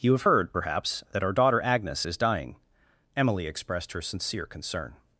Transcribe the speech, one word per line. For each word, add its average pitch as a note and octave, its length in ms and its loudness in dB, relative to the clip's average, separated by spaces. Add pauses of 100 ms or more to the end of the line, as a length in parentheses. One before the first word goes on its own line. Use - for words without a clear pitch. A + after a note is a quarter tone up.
You B2 100 6
have C3 100 2
heard, B2+ 320 4
perhaps, E2 520 -4 (100)
that G2 100 0
our G2 100 0
daughter B2+ 300 4
Agnes G#2+ 420 0
is E2+ 140 -4
dying?" F#2 400 -2 (580)
Emily G#2 320 0
expressed - 460 -6
her F2 80 -6
sincere - 440 -6
concern. D2 500 -8 (240)